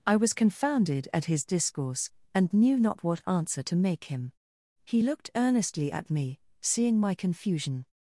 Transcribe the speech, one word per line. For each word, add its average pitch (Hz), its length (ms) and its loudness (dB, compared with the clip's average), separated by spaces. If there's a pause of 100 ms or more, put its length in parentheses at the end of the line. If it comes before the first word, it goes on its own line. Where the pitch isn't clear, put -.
I 208 100 6
was 220 180 2
confounded 208 800 0
at 165 120 0
his 160 200 0
discourse, 139 640 -4 (240)
and 190 180 2
knew 247 260 4
not 220 260 0
what 170 240 -2
answer 170 360 -2
to - 120 -4
make 180 300 0
him. 127 280 -8 (500)
He 233 200 0
looked 277 340 -4
earnestly 240 560 0
at - 200 -8
me, 143 280 -4 (220)
seeing 233 400 0
my 202 140 0
confusion. 156 720 -4 (220)